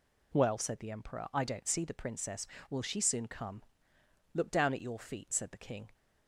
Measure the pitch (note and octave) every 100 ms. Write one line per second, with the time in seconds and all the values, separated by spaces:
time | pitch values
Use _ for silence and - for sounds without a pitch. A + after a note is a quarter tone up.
0 | _ _ _ D3 A#2+ G#2+ - A2 A2 G#2+
1 | - A2+ A2+ C#3 B2+ A2 - - E3 -
2 | B2+ A2 - G2 - - - C3+ B2 G#3
3 | - B2 A#2 - G#2 G#2 - _ _ _
4 | _ _ _ D#3+ D#3+ E3+ C#3+ C3 B2 A2+
5 | - G#2+ - - G#2 - - G#2+ G#2+ _
6 | _ _